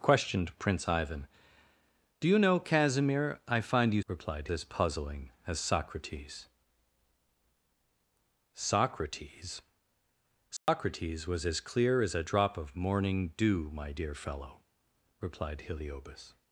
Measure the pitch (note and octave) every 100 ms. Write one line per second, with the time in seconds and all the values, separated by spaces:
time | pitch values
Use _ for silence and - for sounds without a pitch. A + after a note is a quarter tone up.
0 | - C#3 - G2+ E2+ - - F2+ - E2
1 | D2+ D2+ C#2 _ _ _ _ _ _ _
2 | _ _ E3 G#3 G3 F3+ - D#3 D3 C3
3 | C#3+ C#3 D3 - - A#2 - B2 A#2 G#2
4 | - F2 - D2+ D#2 E2 - - F2 D#2
5 | D2 C#2+ C#2 _ - E2 - E2+ D2+ -
6 | - D2+ C#2+ - - _ _ _ _ _
7 | _ _ _ _ _ _ _ _ _ _
8 | _ _ _ _ _ - - G2+ B2 -
9 | D#2 - D2+ - - - _ _ _ _
10 | _ _ _ _ _ - - D#3+ G2 -
11 | E2 E2 E2 F2 E2+ D#2+ - B2 A#2+ B2+
12 | G2+ F2 D#2+ G#2 G2+ - D2+ F2+ F#2 G2
13 | G2 F#2+ F2 - A2 F#2 D2+ D2+ D2 D2
14 | D#2 C#2+ - C#2+ C#2 - _ _ _ _
15 | _ _ F2+ - D#2 D2+ - D#2 D2+ C#2
16 | D2 D2 - _ _